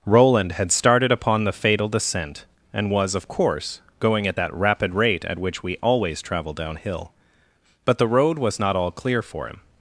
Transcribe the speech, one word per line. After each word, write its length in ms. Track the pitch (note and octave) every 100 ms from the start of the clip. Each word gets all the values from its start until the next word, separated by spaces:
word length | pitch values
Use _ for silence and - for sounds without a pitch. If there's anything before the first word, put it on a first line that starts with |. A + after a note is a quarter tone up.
Roland 480 | - A2 C3 A#2 F#2
had 180 | E2 F2+
started 400 | - B2 B2 B2+
upon 320 | B2 - A2
the 100 | G#2
fatal 340 | - A2 G#2 G#2+
descent, 580 | A2 - F#2+ D2+ C#2+ - _ _
and 160 | G#2+ G#2
was 240 | G2+ F#2+
of 140 | F#2+ -
course 540 | - D#3+ D2+ - - _ _
going 260 | A2+ G#2+
at 140 | G2 F2+
that 160 | E2+
rapid 420 | D#2 G2+ G#2 G2
rate 320 | F#2 A2+ E2+
at 140 | - F2
which 240 | F#2 -
we 160 | F#2 F2+
always 420 | A#2 B2 F#2 D2+
travel 320 | - F2 D#2
downhill; 600 | D2+ D#2+ D#2+ - E2 E2 _ _ _ _ _ _ _ -
but 100 | A#2+
the 100 | A#2
road 300 | A#2+ D3+ D#3+
was 220 | A#2 -
not 180 | G2+ F#2
all 140 | F2+
clear 320 | - B2+ A#2+
for 240 | - D#2 A#1
him. 160 | - _ _